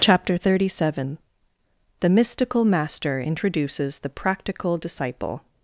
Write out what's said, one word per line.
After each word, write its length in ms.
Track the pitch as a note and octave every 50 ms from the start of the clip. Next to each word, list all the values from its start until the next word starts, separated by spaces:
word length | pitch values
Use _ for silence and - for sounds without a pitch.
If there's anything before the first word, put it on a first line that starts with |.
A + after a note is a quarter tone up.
CHAPTER 340 | - - - - - - F3+
thirty 460 | F3 - G3 F#3+ F#3 G3 F#3+ - -
seven 380 | E3 D#3 D3 D3+ C3 C3+ D3 - _ _ _ _ _ _ _ _ _ _ _ _ _ _ _ _
THE 80 | - F3
MYSTICAL 560 | F#3 A3 A#3+ - - - B3+ B3 - A#3 A3+
MASTER 560 | G#3+ G3 D#3+ D3+ D#3+ - - - D3 C3+ C3
INTRODUCES 760 | B2 D3+ D#3+ - - G3+ E3 D#3 C#3+ C#3 - - C#3+ C#3 C#3 -
THE 100 | - C#3+
PRACTICAL 720 | _ - - F#3+ F#3+ - _ - F#3+ - - F3 E3+ E3
DISCIPLE. 680 | - E3+ - - C#3+ B2+ - _ F2+ E2 G2 - _ _ _ _